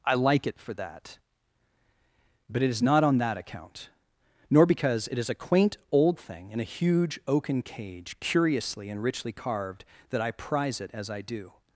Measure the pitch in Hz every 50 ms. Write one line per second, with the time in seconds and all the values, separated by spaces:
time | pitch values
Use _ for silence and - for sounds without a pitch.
0 | _ 139 131 123 127 135 143 139 - 127 - - - - 107 101 95 85 78 76
1 | _ - - _ _ _ _ _ _ _ _ _ _ _ _ _ _ _ _ _
2 | _ _ _ _ _ _ _ _ _ - 110 123 131 131 120 110 123 127 147 156
3 | 151 147 139 120 120 117 107 92 - - - 87 80 - _ - - - _ _
4 | _ _ _ _ _ _ _ _ _ _ 139 151 170 175 175 - - 135 120 113
5 | 104 - 135 123 117 - 113 _ - - 175 185 202 208 - - _ _ - 139
6 | 151 175 170 - - - 90 82 90 101 107 117 110 - - - 170 175 175 170
7 | 175 160 - - _ - 139 151 - - 139 127 - - - - 107 98 90 90
8 | 87 - - _ - - - 170 170 160 143 117 - - - 107 101 101 104 104
9 | 110 127 127 - - 120 110 - - 131 113 101 98 95 92 95 - _ - -
10 | _ _ - 117 113 117 110 - - - 156 143 143 139 120 - 98 - - 110
11 | 101 104 107 104 98 95 117 107 95 90 - _ _ _ _